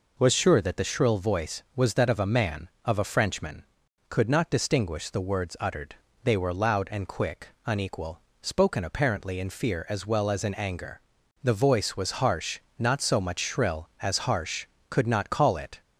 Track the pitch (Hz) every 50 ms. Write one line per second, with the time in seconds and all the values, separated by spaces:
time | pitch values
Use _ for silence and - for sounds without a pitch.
0 | _ _ _ - 127 127 - - - 185 170 113 85 92 - - 95 - - -
1 | 143 120 110 98 90 110 101 87 80 - - - _ _ _ 127 127 117 - -
2 | 123 120 117 98 98 98 113 127 110 82 76 73 80 - _ _ _ - 107 98
3 | 98 - - 131 110 95 - - 92 78 - - - _ _ _ _ _ _ _
4 | _ _ - - 117 107 143 160 165 _ - 123 - - - 135 104 82 78 80
5 | - - - 107 92 92 98 92 90 82 - - 110 98 - 78 71 - - _
6 | _ _ _ _ - 123 110 95 90 90 87 92 107 113 107 98 95 - 104 101
7 | 95 - - - 110 82 82 _ - - _ _ _ 120 110 101 98 92 - -
8 | 80 80 80 _ _ _ _ _ - - - - 190 190 - 110 87 80 - -
9 | 147 127 104 95 - 92 92 92 95 95 - - - 120 92 82 - - 104 98
10 | 98 101 110 107 104 104 104 95 - 104 95 - 104 98 90 85 - - - -
11 | _ _ _ _ _ _ _ _ - 127 113 98 135 139 131 107 - - - -
12 | 95 - - - 135 120 92 80 - - - - _ _ _ - 117 117 135 139
13 | - - 139 110 92 90 87 - - - - - 120 92 80 80 80 _ _ _
14 | - 98 92 - - 131 117 87 78 - - - - _ _ _ _ _ - 147
15 | 117 113 117 104 98 - - - 151 131 95 78 69 - - - _ _ _